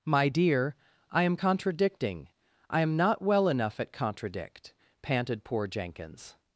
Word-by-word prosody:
"My 140 -2 +4
dear, 145 -3 +2 0.4
I 170 +2 +4
am 175 0 +2
contradicting; 185 - 0 0.4
I 160 - +2
am 160 0 +1
not 205 +6 +3
well 200 -1 +4
enough 115 -8 -1
at - - -6
contradict," - - -7 0.3
panted 125 -5 -2
poor 110 -4 -3
Jenkins. 85 -5 -10
150 Hz, 135 wpm, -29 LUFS, 115-180 Hz, 0.4 s, My